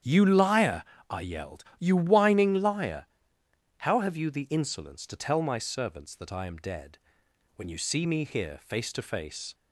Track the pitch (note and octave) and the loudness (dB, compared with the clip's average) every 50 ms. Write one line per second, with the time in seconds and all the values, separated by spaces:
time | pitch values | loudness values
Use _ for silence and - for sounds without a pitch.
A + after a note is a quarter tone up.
0 | _ B2 D3+ F#3+ G#3 F#3+ F#3+ F#3+ F#3+ F#3+ G#3 A3 A3 C#3 F2+ E2 - - - - | _ 4 6 6 6 8 8 6 6 6 4 4 4 2 0 -4 -8 -14 -20 -20
1 | _ _ - E2 F2 F2+ E2+ D#2 D2 C#2 C#2+ - - - _ _ E3+ F3 F#3 F3+ | _ _ -8 -6 -6 -6 -6 -6 -8 -10 -14 -18 -20 -20 _ _ 2 2 4 4
2 | E3+ E3+ G#3+ G#3 G3+ G#3 G3+ G3+ G3+ G3 G3 F#3+ G3 G#3 G3+ G#3 F3 G2+ D#2 D2 | 6 6 6 6 6 6 6 6 4 4 2 0 0 0 -2 -2 -6 -6 -6 -8
3 | - _ _ _ _ _ _ _ _ _ _ _ _ _ _ _ - D3+ G#3 B3 | -12 _ _ _ _ _ _ _ _ _ _ _ _ _ _ _ -2 0 0 2
4 | G3 G3 E3 D#3 D#3+ D#3 C3+ C#3+ C#3 - D3+ D#3+ D3 - - - D2+ C#2+ C#2+ - | 0 -2 -4 -4 -4 -4 -4 -6 -4 -2 -2 -2 0 -2 -6 -10 -10 -14 -14 -16
5 | - - G2+ - - - D3 D#3+ D#3+ D3 B2 A2+ - - - - B2 G#2 D#2+ C#2+ | -12 -12 -12 -10 -2 0 0 0 0 -2 -4 -4 -6 -6 -6 -4 -6 -6 -6 -10
6 | D2+ - - _ F2+ - G2 F#2 F#2 F2+ E2+ E2 - F#2+ F#2 D#2+ C#2 C#2+ - _ | -16 -16 -16 _ -12 -8 -6 -6 -6 -6 -8 -8 -8 -8 -8 -8 -10 -16 -20 _
7 | _ _ _ _ _ _ _ _ _ _ _ - G2 F2 E2 - - - - D3+ | _ _ _ _ _ _ _ _ _ _ _ -12 -10 -10 -8 -6 -6 -4 -2 -2
8 | E3+ E3+ D#3+ D#3 D3 - - A#2+ F#2 D#2 D2 - - - G#2 A2+ A#2+ - - - | 0 0 -2 -2 -4 -2 -4 -4 -4 -4 -8 -14 -10 -6 -6 -4 -4 -4 -8 -8
9 | - - - F#2 D#2 D#2 - - - - - _ _ _ | -6 -4 -6 -6 -6 -8 -12 -12 -14 -14 -16 _ _ _